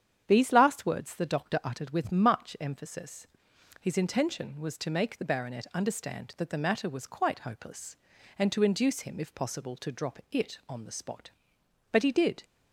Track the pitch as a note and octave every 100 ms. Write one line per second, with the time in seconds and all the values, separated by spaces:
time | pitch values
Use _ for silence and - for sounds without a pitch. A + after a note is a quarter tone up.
0 | _ _ - G#3 C4 A#3+ C#4 - - D#3+
1 | D#3 - E3 D3 - - B2+ A#2 C#3+ D#3+
2 | D3 F3+ A3+ - - - C#3+ C#3 D3+ -
3 | - - - _ _ _ - - F#3 F3+
4 | F#3 A#3+ D#4+ - C3+ C#3+ D#3 - - D#3+
5 | A3+ - - C3+ B2 B2 - F3 G3+ -
6 | C3+ B2+ C3 - E3+ D#3 D#3+ G#3+ F#3 C3+
7 | - - F4 - - A2 - - - -
8 | _ - - - G3+ G#3 G#3 F#3+ C4 -
9 | - - - - B2+ - C3 B2 - B2
10 | C#3 - _ C#4 - - - B2 G#2+ -
11 | - A2+ - _ _ _ _ _ _ A3
12 | C#4 C4 D#4+ - - _ _